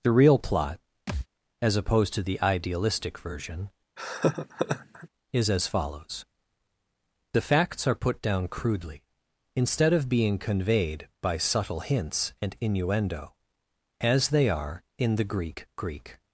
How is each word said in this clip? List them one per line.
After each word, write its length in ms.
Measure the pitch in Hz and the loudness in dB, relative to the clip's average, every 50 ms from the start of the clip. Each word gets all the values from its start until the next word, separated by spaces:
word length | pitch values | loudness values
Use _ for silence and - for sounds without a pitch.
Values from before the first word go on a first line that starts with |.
| - | 4
The 80 | 120 | 6
real 280 | 117 123 135 151 139 - | 6 8 10 8 8 6
plot, 400 | - - 104 85 73 71 78 - _ _ _ _ _ - - - - _ _ _ _ _ _ _ | 4 0 0 0 0 0 -4 -10 _ _ _ _ _ -4 -4 -4 -4 _ _ _ _ _ _ _
as 160 | 120 113 101 | 0 2 2
opposed 380 | 104 95 - 117 110 104 - - | 2 0 4 4 4 4 2 0
to 100 | - 92 | -4 -2
the 160 | 95 95 - | -2 -2 0
idealistic 760 | - 98 95 90 82 90 87 85 101 110 - - - - - | 2 0 0 0 -2 -2 -2 0 0 0 -2 -2 -6 -8 -8
version, 540 | - - - - 73 - - 80 85 98 98 _ _ _ _ _ - - - - - - 156 - - 143 - - - - - - - - _ _ - - - _ _ _ _ | -8 -10 -10 -10 -8 -10 -10 -8 -8 -8 -10 _ _ _ _ _ -14 -12 -12 -6 0 0 0 0 0 -12 -12 -2 -2 -2 -2 -2 -6 -6 _ _ -20 -20 -20 _ _ _ _
is 180 | - 123 113 104 | -2 0 2 2
as 160 | 101 90 | 0 0
follows: 640 | - - - 95 76 71 73 76 - - - - - _ _ _ _ _ _ _ _ _ _ _ _ _ _ _ _ _ _ _ _ _ | -2 -2 -2 -2 -2 -4 -8 -12 -12 -12 -14 -14 -14 _ _ _ _ _ _ _ _ _ _ _ _ _ _ _ _ _ _ _ _ _
the 80 | - 117 | -2 -2
facts 460 | - - 147 151 175 - - - - | 2 4 2 2 2 0 -4 -4 -2
are 140 | 139 117 - | -2 -2 0
put 220 | - 127 120 - | -2 -4 -4 -2
down 260 | - 110 98 92 92 90 | -2 -2 0 0 -2 -4
crudely 540 | - - - 117 107 95 87 80 76 - _ _ _ _ _ _ _ _ _ _ _ | -6 -4 -2 -2 -2 -2 -4 -10 -14 -16 _ _ _ _ _ _ _ _ _ _ _
instead 380 | 131 127 - - - 156 160 | -2 0 0 2 2 4 4
of 160 | 170 165 139 123 | 4 2 2 2
being 300 | 123 120 113 104 101 95 | 2 2 2 2 0 0
conveyed 680 | - 110 101 95 90 101 113 110 90 78 78 76 - _ _ _ | 0 -2 0 0 2 2 2 2 2 -2 -4 -10 -12 _ _ _
by 160 | - 90 85 | -4 -4 -2
subtle 440 | 76 - - - 110 95 - 85 80 | -2 -2 -2 0 -2 -2 -2 -6 -6
hints 520 | - - 139 120 82 73 - - - - - _ | -2 -2 -2 -2 -2 -4 -4 -6 -6 -6 -6 _
and 160 | 107 98 - _ | -6 -6 -6 _
innuendo 760 | 120 107 101 92 90 90 98 110 107 90 87 76 73 - _ _ _ _ _ _ _ _ _ _ _ _ _ _ | -2 -2 0 0 0 0 0 0 0 -2 -4 -6 -10 -14 _ _ _ _ _ _ _ _ _ _ _ _ _ _
as 280 | - 117 127 135 131 - | 0 2 2 2 2 2
they 200 | 147 151 139 113 | 2 2 4 2
are 340 | 85 76 76 73 80 85 _ _ _ | 2 0 -2 -6 -8 -10 _ _ _
in 200 | - 127 113 110 | -2 0 0 2
the 80 | 107 110 | 0 0
Greek 420 | 101 107 98 85 80 - - - _ _ | -2 -2 -4 -4 -4 -8 -12 -18 _ _
Greek. 400 | - - 87 76 71 - - - _ _ _ | -8 -8 -8 -8 -10 -14 -18 -20 _ _ _